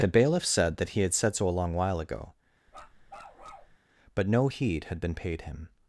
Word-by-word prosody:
The 100 Hz, -, +5 dB
bailiff 140 Hz, -, +5 dB
said 85 Hz, -1 st, +3 dB
that 90 Hz, +3 st, -4 dB
he -, -, +3 dB
had 95 Hz, -3 st, +1 dB
said 110 Hz, 0 st, +3 dB
so 100 Hz, -, +1 dB
a 90 Hz, -, 0 dB
long 90 Hz, -1 st, -2 dB
while 90 Hz, 0 st, 0 dB
ago, 80 Hz, -, -9 dB, 1.8 s
but 100 Hz, -1 st, 0 dB
no 120 Hz, +5 st, +4 dB
heed 130 Hz, -, -3 dB
had 90 Hz, -3 st, -7 dB
been 85 Hz, -1 st, -3 dB
paid 85 Hz, -1 st, -7 dB
him. 80 Hz, +2 st, -14 dB
90 Hz, 195 wpm, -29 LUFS, 85-110 Hz, 1.8 s, The